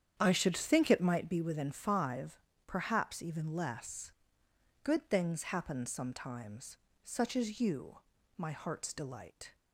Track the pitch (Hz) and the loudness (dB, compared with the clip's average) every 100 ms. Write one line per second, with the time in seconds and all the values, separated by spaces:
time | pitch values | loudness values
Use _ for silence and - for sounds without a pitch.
0 | _ _ 185 180 196 170 - 311 311 - | _ _ 4 6 4 2 4 6 8 6
1 | 180 175 170 175 165 156 143 - - 202 | 6 2 0 -2 0 -2 -2 -4 0 2
2 | 139 123 151 - _ _ - 185 - 220 | 2 -2 -8 -14 _ _ -6 -4 0 0
3 | - - 170 160 156 160 156 123 - - | 0 -6 -6 -4 -2 -2 -2 -4 -10 -12
4 | - _ _ _ _ _ _ _ - 311 | -14 _ _ _ _ _ _ _ 0 0
5 | - 190 175 165 - 185 - 135 123 - | 2 2 2 -2 -2 -4 -2 -4 -4 -4
6 | 127 123 135 123 107 107 - - _ _ | -6 -6 -8 -8 -10 -12 -14 -18 _ _
7 | - - 233 254 214 214 226 139 - - | -8 -2 0 0 -2 0 2 2 -6 -16
8 | _ _ _ - 160 143 175 156 - - | _ _ _ -8 -6 -6 -6 -6 -6 -8
9 | 139 120 87 _ - _ _ | -8 -8 -14 _ -20 _ _